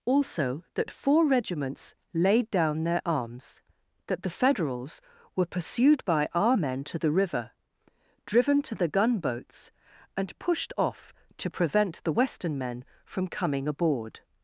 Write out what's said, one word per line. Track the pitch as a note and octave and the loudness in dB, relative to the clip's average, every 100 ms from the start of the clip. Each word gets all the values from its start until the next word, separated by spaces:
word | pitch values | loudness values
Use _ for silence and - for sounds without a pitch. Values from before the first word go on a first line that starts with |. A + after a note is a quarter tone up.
Also | - C#4 C4+ - C3 C#3+ _ | 2 2 0 -2 -2 -4 _
that | - - | -6 -6
four | - C#4 D4+ D#4 | -2 2 4 4
regiments | C4 - D#3+ C3+ - - _ _ | 2 0 -4 -4 -6 -14 _ _
laid | E3 F#3 A3+ A3+ | 0 4 4 2
down | F#3 D#3+ D3+ | 2 2 0
their | E3 E3+ | 0 -2
arms, | - D3+ A#2 A#2+ - - _ _ _ _ - | 0 -2 -2 -10 -16 -20 _ _ _ _ -6
that | F#3+ | -4
the | F3+ | -4
Federals | - B3+ C4+ D3 B2 C3 - _ - - | 0 0 2 0 -2 -8 -14 _ -20 -8
were | - | -2
pursued | F3+ F3+ - - C4+ D4 | -2 -2 -4 2 4 4
by | - D#3 D3+ | 2 0 2
our | F3 G#3+ B3+ | 2 2 2
men | C#3+ C3 C#3 | 0 -2 -4
to | D#3+ | -2
the | D#3 | 2
river, | E3 G3 C3 A#2 _ _ _ _ _ _ _ - | 2 2 -2 -6 _ _ _ _ _ _ _ 0
driven | A3 B3 C#4+ | 2 4 2
to | - | 0
the | F3 E3 | -2 0
gunboats, | F#3+ A#3 A3+ C#3+ A#2+ - - - _ _ - - - | 2 2 2 -2 -4 -8 -20 -20 _ _ -20 -10 -6
and | G3+ - | -6 -4
pushed | - E4 - - | -2 -2 -2 -2
off | D3+ - - _ _ - | -2 -2 -20 _ _ -8
to | F3 | -8
prevent | - E3 G#3 G#3 - | -2 2 2 0 -2
the | - | -2
Western | D#3+ C4 - E3+ C#3 | 0 -2 -2 -4 -4
men | B2+ A#2+ - _ _ | -4 -6 -12 _ _
from | - F#3 | -6 -4
coming | - E3+ C#3 C#3 | -2 -2 0 -2
aboard. | D3 E3+ C3 A2 - _ _ | 0 0 0 -4 -12 _ _